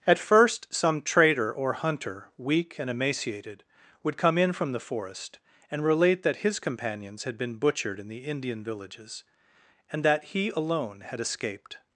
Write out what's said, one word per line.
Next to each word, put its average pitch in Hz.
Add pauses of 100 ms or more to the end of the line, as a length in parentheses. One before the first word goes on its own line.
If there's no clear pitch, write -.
At 180
first, -
some 160
trader 147
or 135
hunter, 117
weak 156
and 131
emaciated, 120 (400)
would 151
come 165
in 180
from 165
the 120
forest, 101 (320)
and 151
relate 175
that 156
his 202
companions 107
had 120
been 120
butchered 110
in 101
the 117
Indian 127
villages, 107 (680)
and 156
that 151
he 196
alone 156
had 117
escaped. - (180)